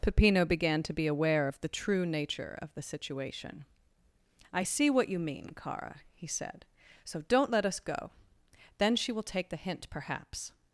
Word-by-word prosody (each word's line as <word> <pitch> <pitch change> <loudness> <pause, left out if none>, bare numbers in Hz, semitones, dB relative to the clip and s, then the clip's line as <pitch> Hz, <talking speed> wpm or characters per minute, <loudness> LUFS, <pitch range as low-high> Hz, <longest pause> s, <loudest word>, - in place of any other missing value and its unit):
Peppino 200 -3 +6
began 165 -2 +3
to - - -5
be 160 -1 0
aware 155 -1 +3
of 135 0 -4
the 160 - -3
true 190 +2 +1
nature 150 -3 -3
of 165 -3 -11
the 150 - -9
situation. 145 0 -8 0.9
"I 180 0 +2
see 290 +11 +4
what 255 -3 +4
you 185 - -2
mean, 150 -5 -6
cara," - - -9
he - - -13
said. - - -5 0.4
"So 160 - -8
don't 260 +1 +6
let 215 -3 +4
us 195 - 0
go. - - -6 0.7
Then 210 +3 +5
she 240 +2 +2
will 220 -2 -3
take 185 -2 -3
the 170 - -6
hint 180 +1 -7
perhaps." - - -7
175 Hz, 180 wpm, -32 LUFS, 155-205 Hz, 0.9 s, Peppino